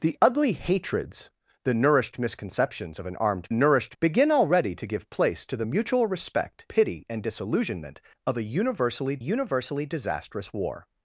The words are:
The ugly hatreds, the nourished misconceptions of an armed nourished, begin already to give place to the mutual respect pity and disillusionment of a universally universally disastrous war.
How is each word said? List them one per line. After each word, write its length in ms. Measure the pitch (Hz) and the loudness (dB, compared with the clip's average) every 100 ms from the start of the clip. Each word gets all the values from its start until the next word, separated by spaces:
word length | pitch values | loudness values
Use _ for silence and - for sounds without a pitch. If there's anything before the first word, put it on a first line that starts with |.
The 160 | 165 - | 0 4
ugly 340 | 240 247 294 | 4 6 0
hatreds, 760 | 160 - 185 - 98 69 - - _ _ _ | 0 0 0 0 -2 -2 -12 -18 _ _ _
the 120 | 131 | 0
nourished 420 | 113 139 143 117 - | 4 6 4 2 -4
misconceptions 800 | 120 - 101 - 139 - 87 87 | -6 -4 -6 -2 -2 -2 -10 -8
of 80 | |
an 100 | 90 92 | -10 0
armed 340 | 107 95 87 | 0 0 -2
nourished, 420 | 113 143 135 - - | 2 6 4 2 0
begin 320 | 165 165 302 | 2 4 4
already 460 | 302 165 180 113 87 | 4 4 2 2 -6
to 100 | 104 | -4
give 220 | 104 - | -6 -6
place 360 | - 151 82 - | 0 0 0 -8
to 100 | 110 | -4
the 80 | |
mutual 420 | 113 160 226 254 | 0 0 0 0
respect 640 | 220 185 - - 87 - - | 0 -2 -2 -4 -4 -10 -2
pity 340 | - 156 85 - | 2 2 0 -6
and 120 | 113 | -6
disillusionment 800 | 107 - 98 175 190 92 73 71 _ _ - | -4 -6 -2 -2 -2 -4 -8 -16 _ _ -4
of 120 | 123 | -2
a 60 | |
universally 760 | 107 135 247 196 120 - 135 139 | -2 -2 -2 0 -2 0 -4 -4
universally 680 | 127 240 247 131 - 143 147 | -4 -4 -2 -2 -2 -6 -4
disastrous 680 | 160 101 76 - 107 92 | -4 -4 -4 -6 -10 -8
war. 360 | 107 87 57 _ _ | -4 -4 -6 _ _